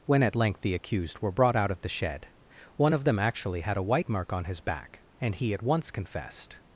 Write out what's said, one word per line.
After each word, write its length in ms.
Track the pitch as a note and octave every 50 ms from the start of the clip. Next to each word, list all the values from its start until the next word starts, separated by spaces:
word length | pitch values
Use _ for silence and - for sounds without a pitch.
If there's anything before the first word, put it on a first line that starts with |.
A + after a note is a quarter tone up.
| _
When 180 | - C#3 C#3 C3+
at 120 | G#2 -
length 260 | A#2+ A2+ G#2+ F#2 -
the 120 | - G2+ F2+
accused 480 | F2 - - A2+ G2 E2+ D#2+ - -
were 100 | - G2+
brought 240 | F2+ C3 B2+ B2 A#2+
out 160 | A2+ G2+ G2
of 100 | F#2+ -
the 80 | - G2
shed, 380 | - - - E2 C#2+ C2+ - - - _ _ _ - - - - -
one 160 | - C#3+ D3+ D#3
of 100 | C#3 C#3
them 160 | D3 A2+ G2
actually 420 | G2+ A2+ - - - G2+ F2+ F2
had 160 | D#2+ G#2+ G2+
a 60 | G2 F#2
white 260 | G2 A#2+ D#3 F#3 -
mark 220 | A2+ F#2+ F2 - G2
on 120 | F2+ E2+
his 160 | F#2 F#2 -
back, 400 | - - E2 C#2 - - - - - - _ -
and 160 | C3+ A2+ F2+
he 180 | - B2+ A2 G2+
at 80 | F#2+
once 300 | A2 B2 D#3 E3 - -
confessed. 720 | - G#2+ F#2 - - E2 C2 - - - - - - - - - -